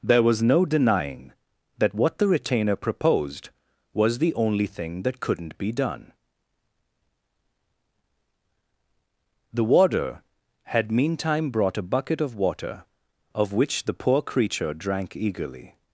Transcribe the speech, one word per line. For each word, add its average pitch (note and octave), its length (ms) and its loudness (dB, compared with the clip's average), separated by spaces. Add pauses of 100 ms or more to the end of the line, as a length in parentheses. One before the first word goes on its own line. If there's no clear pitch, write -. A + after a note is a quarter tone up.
There A#2+ 200 6
was A2+ 180 4
no C3+ 240 4
denying F#2 680 0 (440)
that G#2+ 160 2
what A#2+ 240 0
the G#3 100 2
retainer A#2 480 0
proposed F#2+ 760 -2 (420)
was A2+ 260 0
the D#3+ 160 0
only G#2+ 320 0
thing F2 360 -8
that B2 180 -4
couldn't E2+ 380 -6
be G#2 140 -4
done. A#2 400 -6 (3500)
The A2+ 120 0
warder A2+ 580 2 (420)
had A2 280 -2
meantime D#3 580 0
brought G#2+ 260 0
a G#2 60 -2
bucket C3 380 -2
of C3 160 -4
water, E2+ 480 -4 (500)
of G#2 180 0
which A#2+ 320 0
the C3 100 -2
poor C3+ 280 2
creature G2+ 500 -2
drank F#2+ 440 -6
eagerly. D2+ 600 -6 (180)